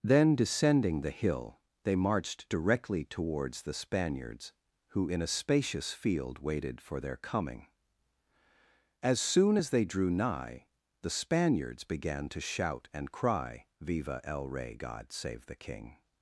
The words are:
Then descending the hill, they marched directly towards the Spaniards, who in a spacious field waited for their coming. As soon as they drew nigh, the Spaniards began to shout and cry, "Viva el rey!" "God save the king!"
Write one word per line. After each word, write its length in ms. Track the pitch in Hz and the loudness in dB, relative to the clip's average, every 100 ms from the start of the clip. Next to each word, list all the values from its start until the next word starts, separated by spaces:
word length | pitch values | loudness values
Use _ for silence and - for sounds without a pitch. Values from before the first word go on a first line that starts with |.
Then 320 | 104 139 156 | 8 8 8
descending 640 | 139 113 - 151 143 104 78 | 6 4 4 6 6 4 0
the 100 | 71 | -2
hill, 480 | - 101 65 57 - _ _ | 0 0 0 -6 -16 _ _
they 120 | 104 | 0
marched 540 | 95 95 107 90 - - | 2 4 2 -2 -12 -4
directly 560 | 85 87 120 - 92 | 0 4 2 2 -4
towards 560 | 73 - 82 76 67 62 | -4 -4 -2 -2 -4 -6
the 120 | 82 | -8
Spaniards, 800 | 76 - 98 85 67 60 57 - _ _ _ _ | -8 -4 -2 -2 -4 -8 -12 -16 _ _ _ _
who 180 | 101 85 | -2 0
in 120 | 87 | 0
a 60 | 82 | -2
spacious 680 | - - 143 - 78 - | -4 0 0 0 -6 -8
field 460 | - 110 82 64 67 | -4 -2 0 -4 -6
waited 420 | 71 76 71 62 | -4 -4 -4 -10
for 180 | - 69 | -8 -8
their 180 | 67 64 | -6 -8
coming. 500 | - 117 76 60 - _ _ _ _ _ _ _ _ _ _ _ _ _ | -4 -4 -4 -8 -16 _ _ _ _ _ _ _ _ _ _ _ _ _
As 180 | 127 123 | 0 2
soon 360 | - 175 202 214 | 4 6 6 4
as 140 | 156 | 4
they 160 | 123 110 | 2 2
drew 240 | 95 92 | 2 2
nigh, 580 | 87 120 73 62 64 _ _ _ _ | 2 0 -2 -8 -12 _ _ _ _
the 80 | - | -6
Spaniards 760 | - - 165 175 104 62 62 | -6 0 2 4 2 0 -8
began 460 | - 80 82 71 71 | -8 -4 -4 -4 -6
to 100 | 78 | -6
shout 480 | - - 87 65 - | -6 -2 -2 -4 -8
and 180 | 76 69 | -10 -8
cry, 540 | - 123 98 62 58 _ _ | -2 0 0 -4 -12 _ _
"Viva 400 | 78 82 69 64 | -4 -4 -4 -8
el 240 | 78 73 67 | -6 -6 -6
rey!" 280 | 67 60 57 | -6 -8 -10
"God 360 | 60 57 57 | -10 -10 -12
save 340 | - - 58 - | -10 -8 -10 -14
the 100 | - | -14
king!" 420 | - 55 58 71 _ _ | -12 -12 -14 -18 _ _